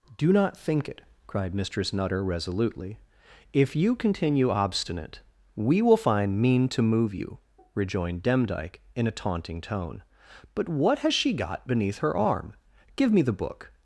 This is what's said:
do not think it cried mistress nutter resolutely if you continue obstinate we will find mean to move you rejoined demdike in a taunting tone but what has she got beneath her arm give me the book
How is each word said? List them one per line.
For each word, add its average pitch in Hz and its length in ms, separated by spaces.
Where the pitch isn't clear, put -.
do 156 100
not 196 240
think 151 320
it - 140
cried 95 300
mistress 98 360
nutter 95 320
resolutely 92 760
if 139 220
you 202 200
continue 147 560
obstinate 95 720
we 131 260
will 226 160
find 101 420
mean 127 300
to 123 140
move 113 300
you - 260
rejoined 87 480
demdike 117 600
in 120 120
a 110 40
taunting 85 500
tone 85 420
but - 160
what 170 300
has 302 160
she 269 180
got 107 320
beneath 107 340
her 156 160
arm - 380
give 269 160
me 190 120
the 120 100
book - 380